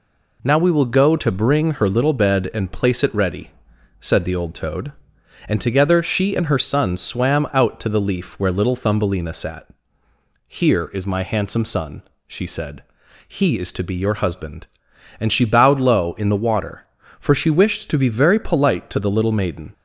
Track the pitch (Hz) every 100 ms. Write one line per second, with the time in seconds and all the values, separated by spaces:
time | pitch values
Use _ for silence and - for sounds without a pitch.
0 | _ _ _ _ 131 151 180 151 127 131
1 | 147 160 117 95 113 151 160 147 101 101
2 | 147 135 101 98 104 110 95 - 123 127
3 | 139 104 92 85 - _ _ _ _ _
4 | - 107 87 90 85 - 78 82 139 -
5 | _ _ _ - - 107 123 127 147 170
6 | 165 - 196 - 156 135 - 139 110 90
7 | - 120 131 143 147 135 117 - 110 104
8 | 101 90 - - 98 92 113 127 107 104
9 | 101 98 85 - 82 80 - - _ _
10 | _ _ _ _ _ - 165 92 82 98
11 | 95 95 95 110 101 117 110 98 76 -
12 | _ _ _ - 90 - 73 73 _ _
13 | _ - _ - 190 104 90 - 90 90
14 | 98 104 95 - 78 76 - _ _ _
15 | - - 110 - 117 117 131 139 127 107
16 | 85 - 104 104 113 107 80 80 _ _
17 | - - - 143 160 151 214 - - 147
18 | 131 110 156 214 - 160 139 90 - 107
19 | 101 104 113 107 92 76 78 -